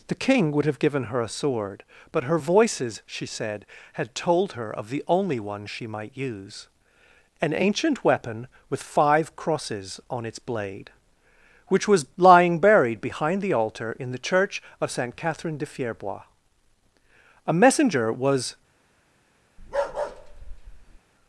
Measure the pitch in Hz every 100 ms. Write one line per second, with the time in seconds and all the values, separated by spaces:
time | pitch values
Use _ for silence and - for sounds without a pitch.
0 | - - - 262 160 147 147 139 151 139
1 | 113 127 113 - 147 120 101 98 - -
2 | - 165 131 165 147 190 226 - 123 104
3 | _ - 127 - 113 104 - - - -
4 | 127 - - 175 196 123 110 - 104 143
5 | - 175 196 123 104 101 101 - 117 107
6 | 107 131 131 104 95 - - _ _ _
7 | _ _ _ _ 151 - 190 208 320 262
8 | 165 123 120 110 127 - _ 143 - -
9 | 147 151 160 - - 151 - 107 95 -
10 | _ 123 113 - - 113 101 98 - _
11 | _ _ _ _ _ _ _ 190 - 196
12 | 135 - 185 175 175 170 202 214 123 110
13 | 131 - 156 196 190 127 110 - 113 -
14 | 127 123 - 185 196 - - - 147 -
15 | 123 - 165 151 170 151 147 - 123 107
16 | 101 98 - _ _ _ _ _ _ _
17 | _ _ _ _ - 165 254 - 277 143
18 | 113 113 135 135 120 - _ _ _ _
19 | _ _ _ _ _ - - 554 - -
20 | - - - - - - - - - -
21 | _ _